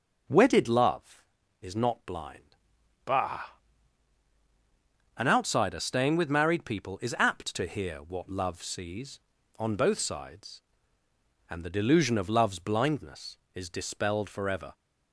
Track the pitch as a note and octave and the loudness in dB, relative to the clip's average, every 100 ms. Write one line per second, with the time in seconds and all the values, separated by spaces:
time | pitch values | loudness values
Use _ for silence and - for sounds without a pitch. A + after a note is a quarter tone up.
0 | _ _ _ C#3 B3+ A#3 A2+ A#2 A#2 - | _ _ _ 6 8 6 4 4 4 2
1 | - - _ _ _ _ F#2 G2+ A#2+ A2+ | -12 -20 _ _ _ _ -8 -2 0 -2
2 | - F2 D2 C2 _ _ _ _ _ _ | -8 -8 -10 -16 _ _ _ _ _ _
3 | - C3 G#2+ - - - _ _ _ _ | -2 0 0 -8 -12 -18 _ _ _ _
4 | _ _ _ _ _ _ _ _ _ _ | _ _ _ _ _ _ _ _ _ _
5 | _ - B2 A#3 - C3 G2 E2+ - B2+ | _ -2 2 2 2 0 0 -2 -2 0
6 | C3+ E3 D#3 D3 D#3 E3+ - G2+ - F#2 | 2 2 2 2 2 0 -2 -6 -6 -8
7 | A#2+ D#3 A#3+ - - - F2+ - F#2 D2+ | -6 0 0 0 -10 -6 -6 -4 -6 -8
8 | D2+ F2+ E2+ F#2+ F#2 F2 - - F2 F#2+ | -10 -10 -6 -4 -2 -4 -10 -10 -10 -10
9 | C#3 - _ _ _ - A2 G#2 D3+ A3 | -12 -16 _ _ _ -6 -2 2 0 0
10 | - D#2 C2+ G#2 - - _ _ _ _ | -4 -6 -10 -16 -18 -20 _ _ _ _
11 | _ _ _ _ _ E2+ F2+ G2+ G#2+ E3 | _ _ _ _ _ -8 -4 0 4 6
12 | B2+ A2+ G2 A2+ A2+ G2 - G#2+ C#3 C#3 | 6 2 2 2 2 0 -2 2 2 0
13 | D2+ - - - _ F2+ F2+ F#2+ - - | -6 -16 -18 -18 _ -12 -10 -8 -8 -2
14 | G#2 G#2+ G2+ - G2 F#2+ - - _ _ | 0 0 -4 -6 -4 -4 -8 -18 _ _
15 | _ | _